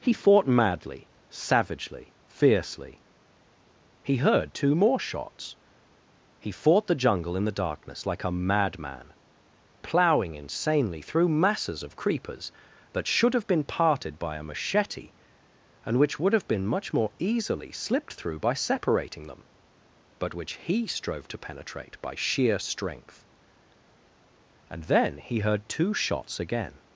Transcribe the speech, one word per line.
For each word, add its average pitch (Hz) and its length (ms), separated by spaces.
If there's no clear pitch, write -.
He 233 120
fought 202 340
madly, 95 600
savagely, - 840
fiercely. 92 760
He 135 160
heard 123 380
two 143 180
more 202 260
shots. - 560
He 107 120
fought 175 360
the 175 80
jungle 92 420
in 98 80
the 107 60
darkness 82 560
like 92 160
a 92 80
madman, 90 840
ploughing 151 500
insanely 85 680
through 170 260
masses 160 540
of - 120
creepers - 560
that 110 120
should 240 300
have 233 100
been 165 180
parted 139 540
by 78 200
a 76 60
machete, - 680
and 117 140
which 143 200
would 185 140
have 214 140
been 95 180
much 147 280
more 117 260
easily 170 520
slipped - 420
through 80 260
by 123 160
separating 87 720
them, 64 160
but 90 160
which 85 300
he 220 240
strove - 400
to - 100
penetrate 71 640
by 67 140
sheer 113 420
strength. - 680
And 82 180
then 90 380
he 117 160
heard 104 300
two 196 240
shots - 460
again. 95 420